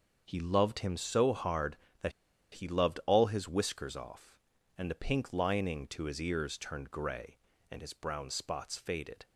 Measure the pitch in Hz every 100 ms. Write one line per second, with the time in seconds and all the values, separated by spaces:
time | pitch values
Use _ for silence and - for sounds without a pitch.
0 | _ _ - 90 85 98 104 - 101 87
1 | - 113 131 110 92 82 76 - _ _
2 | - - _ _ _ - 87 87 87 80
3 | - 104 113 104 87 90 - - 69 69
4 | 62 - - _ _ _ _ - 90 -
5 | - 135 123 90 90 101 95 78 69 -
6 | 78 71 85 85 71 - - 73 65 76
7 | 73 62 58 _ _ _ _ 76 78 -
8 | 80 73 67 - - 73 - - - 85
9 | - - -